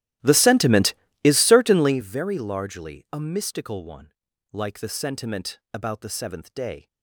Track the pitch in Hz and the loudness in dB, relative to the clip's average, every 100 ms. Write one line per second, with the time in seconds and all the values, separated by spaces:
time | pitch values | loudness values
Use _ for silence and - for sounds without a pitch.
0 | _ _ 120 143 240 254 135 107 98 - | _ _ 2 6 6 4 4 4 2 -4
1 | _ _ 143 147 - 233 233 185 143 131 | _ _ 2 4 6 6 6 4 4 0
2 | 98 120 190 190 104 98 98 92 80 71 | -6 -8 -6 -6 -6 -6 -6 -10 -14 -16
3 | _ 147 151 185 - - - 101 82 71 | _ -10 -6 -6 -6 -10 -8 -10 -10 -18
4 | 76 _ _ _ _ 98 104 - 110 - | -20 _ _ _ _ -8 -8 -8 -10 -8
5 | 143 135 117 101 - - _ 110 110 107 | -8 -8 -8 -8 -10 -16 _ -10 -8 -8
6 | 107 - 110 87 - - 120 73 _ _ | -10 -10 -8 -10 -10 -10 -8 -10 _ _